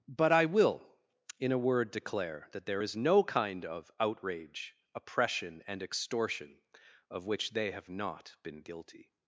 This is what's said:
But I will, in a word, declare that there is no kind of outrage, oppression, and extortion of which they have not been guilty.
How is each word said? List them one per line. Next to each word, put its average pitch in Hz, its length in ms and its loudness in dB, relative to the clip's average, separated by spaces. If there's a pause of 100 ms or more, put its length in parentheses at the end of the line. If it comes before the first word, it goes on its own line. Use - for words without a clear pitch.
But 160 240 4
I 165 140 8
will, 165 520 4 (420)
in 131 120 0
a 131 60 2
word, 123 340 2
declare 92 600 -6
that 98 140 -10
there 101 180 -2
is 107 160 -4
no 170 260 6
kind 101 420 -2
of 82 340 -8
outrage, 95 760 -4 (200)
oppression, 92 720 -2
and 95 160 -6
extortion 92 800 -4 (500)
of 92 160 -6
which 104 240 -2
they 107 200 -2
have 95 180 -12
not 92 540 -8
been 76 180 -12
guilty. 82 520 -14 (140)